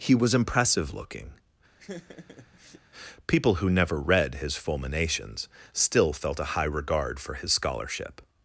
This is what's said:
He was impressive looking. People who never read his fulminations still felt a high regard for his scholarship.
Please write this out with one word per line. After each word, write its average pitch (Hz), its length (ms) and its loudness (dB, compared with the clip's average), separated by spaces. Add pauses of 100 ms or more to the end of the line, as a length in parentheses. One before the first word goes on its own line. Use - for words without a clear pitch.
He 131 140 6
was 117 180 4
impressive 117 600 2
looking. - 380 -12 (1900)
People 127 300 4
who 92 140 0
never 87 300 2
read 73 360 2
his 69 200 -6
fulminations 69 960 -4 (240)
still 85 400 4
felt 71 260 -4
a 78 160 -4
high 78 140 0
regard 73 500 -2
for - 140 -10
his - 200 -4
scholarship. - 720 -4 (220)